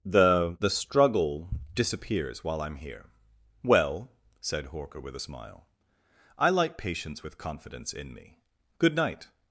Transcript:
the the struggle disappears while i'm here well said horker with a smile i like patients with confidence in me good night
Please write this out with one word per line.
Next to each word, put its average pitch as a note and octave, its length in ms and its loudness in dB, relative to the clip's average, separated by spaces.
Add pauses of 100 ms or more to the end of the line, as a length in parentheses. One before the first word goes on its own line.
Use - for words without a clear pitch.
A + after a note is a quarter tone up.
the F2+ 560 6
the G#2 100 2
struggle F#2 800 2 (260)
disappears F2+ 680 -4
while D#2+ 180 -4
i'm D2+ 160 -6
here C#2 340 -14 (520)
well F#2+ 460 4 (300)
said D2+ 280 -6
horker C#2+ 340 -10
with C2 140 -10
a C#2 40 -10
smile A1+ 500 -14 (720)
i D#3+ 140 2
like F3 260 0
patients D#2+ 480 -8
with D#2 140 -14
confidence D2 560 -12
in C2+ 200 -12
me - 260 -20 (400)
good D#3+ 160 2
night C#3+ 340 -4 (220)